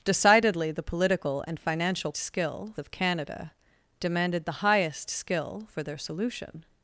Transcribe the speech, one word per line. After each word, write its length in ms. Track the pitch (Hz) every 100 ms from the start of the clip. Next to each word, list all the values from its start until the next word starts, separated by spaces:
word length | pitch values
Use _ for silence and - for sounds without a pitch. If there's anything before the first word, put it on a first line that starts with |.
Decidedly 680 | - 185 202 220 226 170 156
the 100 | 156
political 600 | - 170 185 185 147 139 -
and 120 | 160
financial 520 | - 160 175 185 151
skill 600 | - - - 160 127 214 214
of 140 | 143
Canada 640 | - 185 175 143 - 160 _ _ _ _ _
demanded 460 | 175 175 180 175
the 160 | 160 147
highest 480 | 208 208 165 - -
skill 600 | - - 175 131 196 220
for 100 | -
their 160 | 147 147
solution. 680 | - 165 240 - - 160 - _